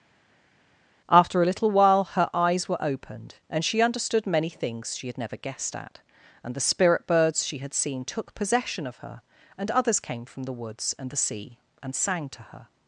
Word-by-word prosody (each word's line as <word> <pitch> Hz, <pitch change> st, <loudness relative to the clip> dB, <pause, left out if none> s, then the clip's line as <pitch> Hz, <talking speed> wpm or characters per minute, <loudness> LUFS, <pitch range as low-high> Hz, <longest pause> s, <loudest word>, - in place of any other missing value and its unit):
After 175 Hz, +1 st, +7 dB
a -, -, +5 dB
little 200 Hz, +4 st, +1 dB
while 195 Hz, -1 st, +6 dB
her 175 Hz, -2 st, 0 dB
eyes 175 Hz, +1 st, +1 dB
were 180 Hz, -2 st, -3 dB
opened, 130 Hz, -6 st, -6 dB
and 155 Hz, +1 st, -2 dB
she 225 Hz, +6 st, +2 dB
understood 230 Hz, -2 st, +1 dB
many 165 Hz, -3 st, 0 dB
things 115 Hz, -7 st, -6 dB
she 130 Hz, -, -8 dB
had 125 Hz, -, -9 dB
never -, -, -7 dB
guessed -, -, -6 dB
at, -, -, -13 dB, 0.4 s
and 125 Hz, -, -8 dB
the 140 Hz, -, -5 dB
spirit 175 Hz, +5 st, +4 dB
birds 160 Hz, -2 st, +3 dB
she 145 Hz, -, -5 dB
had 140 Hz, +1 st, -10 dB
seen 130 Hz, -3 st, -1 dB
took 220 Hz, -, -8 dB
possession 205 Hz, -, -1 dB
of 125 Hz, -, -9 dB
her, -, -, -14 dB, 0.4 s
and 200 Hz, +2 st, -5 dB
others 240 Hz, -4 st, +3 dB
came 120 Hz, -1 st, -9 dB
from 130 Hz, +1 st, -11 dB
the 130 Hz, 0 st, -7 dB
woods 115 Hz, -2 st, -4 dB
and 130 Hz, -2 st, -8 dB
the 145 Hz, -, -12 dB
sea, 115 Hz, -2 st, -2 dB, 0.2 s
and 135 Hz, -1 st, -8 dB
sang 170 Hz, -6 st, -1 dB
to -, -, -15 dB
her. -, -, -19 dB
165 Hz, 195 wpm, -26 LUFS, 130-195 Hz, 0.4 s, After